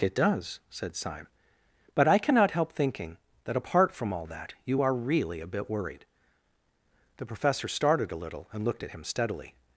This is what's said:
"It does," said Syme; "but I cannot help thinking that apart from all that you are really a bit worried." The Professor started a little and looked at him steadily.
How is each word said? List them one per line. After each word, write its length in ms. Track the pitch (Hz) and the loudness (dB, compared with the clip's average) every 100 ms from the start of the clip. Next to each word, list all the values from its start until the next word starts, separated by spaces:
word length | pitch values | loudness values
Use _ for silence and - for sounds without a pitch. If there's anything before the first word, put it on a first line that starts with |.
"It 140 | 95 | 2
does," 440 | 127 180 143 87 - _ | 4 2 2 -4 -14 _
said 260 | - 90 | -10 -8
Syme; 320 | - 92 76 78 _ _ _ _ _ _ | -6 -8 -10 -16 _ _ _ _ _ _
"but 140 | - 143 | 4 6
I 100 | 202 | 6
cannot 340 | - 254 196 | 4 6 6
help 220 | 170 160 | 4 -2
thinking 440 | - 139 - 80 - _ _ | 0 -2 -2 -12 -12 _ _
that 120 | - | -4
apart 380 | 117 - 175 185 | -4 2 4 4
from 180 | - 110 | 2 -4
all 140 | 90 | -4
that 300 | 80 80 78 - | -6 -12 -12 -12
you 160 | - 135 | -2 2
are 140 | 135 | 2
really 480 | 127 120 160 85 85 | 0 0 0 0 -6
a 40 | 87 | -6
bit 240 | 101 - | -6 -4
worried." 360 | 107 87 - - _ _ _ _ _ _ _ _ _ _ - | -4 -4 -8 -20 _ _ _ _ _ _ _ _ _ _ -14
The 80 | 123 | -12
Professor 420 | 113 143 131 - | 0 0 0 -6
started 420 | - 147 156 98 | 0 2 2 0
a 60 | 85 | -6
little 320 | 82 76 - | -8 -10 -10
and 100 | 107 | -4
looked 180 | 110 - | -2 -2
at 100 | - | -10
him 140 | 82 | -10
steadily. 520 | - - 117 85 65 _ _ | -6 -2 -2 -4 -10 _ _